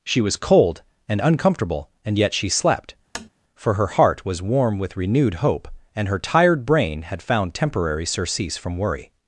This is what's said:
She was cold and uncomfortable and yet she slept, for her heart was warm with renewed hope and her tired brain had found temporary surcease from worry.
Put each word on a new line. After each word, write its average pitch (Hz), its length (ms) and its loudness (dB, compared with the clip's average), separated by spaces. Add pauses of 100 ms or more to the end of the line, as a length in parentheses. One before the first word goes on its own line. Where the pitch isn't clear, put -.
She - 180 0
was 101 160 -2
cold 123 440 4 (260)
and 104 140 -2
uncomfortable 117 680 0 (140)
and 104 140 -2
yet 104 160 2
she - 160 -4
slept, - 460 -2 (600)
for - 180 0
her 98 140 0
heart 101 380 2
was 90 160 -4
warm 110 380 0
with 95 180 -6
renewed 101 380 2
hope 85 320 -2 (280)
and 107 140 -2
her 98 100 -2
tired 165 460 2
brain 98 380 0
had 85 180 -10
found 98 320 -2
temporary 85 520 -2
surcease 87 520 -4
from 87 200 -8
worry. 87 340 -4 (160)